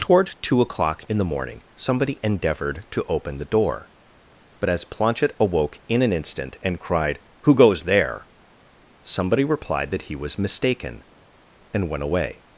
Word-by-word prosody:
Toward 190 +1 +5
two 125 -3 +3
o'clock 80 -9 -1
in 110 - -1
the 95 -5 0
morning 70 - -6
somebody 135 +2 0
endeavored 95 -8 -2
to - - -3
open 70 - -3
the 75 - -8
door; 110 0 0 0.7
but - - -2
as 85 -1 0
Planchet 115 +6 0
awoke 85 -8 +1
in 115 +2 +2
an 125 -4 +4
instant 80 -4 -4
and 90 -3 -2
cried, 80 -5 -1 0.2
"Who - - +7
goes - - +7
there?" - - +2 0.8
somebody 95 +9 +2
replied 150 +1 -2
that - - -5
he 75 - -6
was 75 +5 -7
mistaken, 125 +6 0 0.7
and 95 -4 -1
went 75 -2 -5
away. 70 - -2
100 Hz, 155 wpm, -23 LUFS, 80-125 Hz, 0.8 s, Who